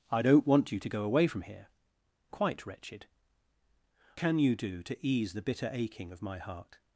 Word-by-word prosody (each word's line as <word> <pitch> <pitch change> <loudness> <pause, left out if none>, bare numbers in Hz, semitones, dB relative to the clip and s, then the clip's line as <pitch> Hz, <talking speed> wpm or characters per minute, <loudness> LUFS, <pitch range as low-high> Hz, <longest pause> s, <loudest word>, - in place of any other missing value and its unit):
"I 115 - +1
don't 140 +5 +7
want 140 0 +5
you 100 - -3
to - - -8
go 105 -1 -4
away 145 +11 +4
from 110 - -3
here - - -17 0.6
quite - - -3
wretched." - - -14 1.1
"Can 165 -2 0
you 135 -5 +4
do 95 -6 -8
to 85 - -9
ease 125 -7 -1
the 105 - -8
bitter 130 - -4
aching 110 -7 -7
of 90 - -18
my 95 -3 -8
heart?" 75 - -14
115 Hz, 190 wpm, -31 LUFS, 100-140 Hz, 1.1 s, don't